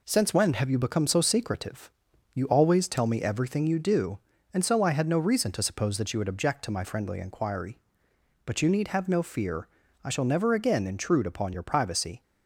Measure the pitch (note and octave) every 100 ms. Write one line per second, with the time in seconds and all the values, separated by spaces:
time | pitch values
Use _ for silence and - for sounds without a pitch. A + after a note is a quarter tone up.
0 | - G#3+ G#3 - E3+ C3 C3+ C3 B2+ E3
1 | D3 E3+ E3 A3+ - - - - - _
2 | _ _ _ - C3 C3 D#3+ F3+ F3+ -
3 | A2+ A#2 G#2 G#2+ B2+ D3 D#3 E3 F3 G3+
4 | F#2 G2+ _ _ _ F#3 - A#3 F#3+ D3
5 | D#3 E3 E3 B3 G2 - G2 - G#2 G2+
6 | G#2+ A2 G2 F#2+ - C#3 - G2+ F#2 A2
7 | G2 F#2+ F#2 - G#2 G2 F2 - _ _
8 | _ _ _ _ - A#2 D3+ G3+ G#3 G3
9 | F#3 F3 E3+ - F#2+ D#2+ - _ _ _
10 | D3+ C#3 B2 D3+ A3+ A3 B3 D#3 F#2+ F#2+
11 | - E3 F2+ - G2 F2+ - D3+ G#2 -
12 | E2+ - _ _